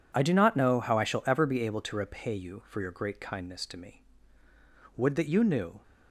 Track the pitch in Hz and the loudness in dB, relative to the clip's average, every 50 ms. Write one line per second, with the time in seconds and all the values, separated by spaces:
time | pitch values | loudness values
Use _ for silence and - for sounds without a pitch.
0 | _ _ - 139 139 156 180 196 202 226 - 135 131 127 127 123 110 120 117 110 | _ _ 0 0 2 4 6 6 6 4 4 4 2 4 2 2 2 2 2 2
1 | 107 - - 113 - 135 131 147 160 139 131 123 117 110 104 110 - - - 104 | 2 0 -2 -2 0 0 2 2 2 0 0 -2 -2 -2 -4 -6 -6 -6 -4 -4
2 | 101 - - - - 123 107 98 90 87 95 104 - - - 110 95 92 87 - | -6 -6 -8 -10 -6 -6 -6 -6 -8 -10 -12 -14 -16 -8 -6 -6 -6 -6 -6 -4
3 | 107 104 98 - - - 107 98 90 90 90 - - - - 87 87 98 - _ | -6 -6 -6 -6 -10 -8 -8 -8 -8 -10 -10 -12 -12 -12 -12 -14 -14 -16 -20 _
4 | _ _ - - - _ - - _ - _ _ - _ - - - - _ - | _ _ -20 -20 -20 _ -20 -20 _ -20 _ _ -20 _ -20 -20 -20 -16 _ 0
5 | 117 143 139 165 165 143 160 208 240 214 156 117 90 82 95 104 - - - _ | 0 2 2 2 0 2 4 4 4 4 2 0 -2 -4 -10 -16 -20 -20 -20 _
6 | _ _ | _ _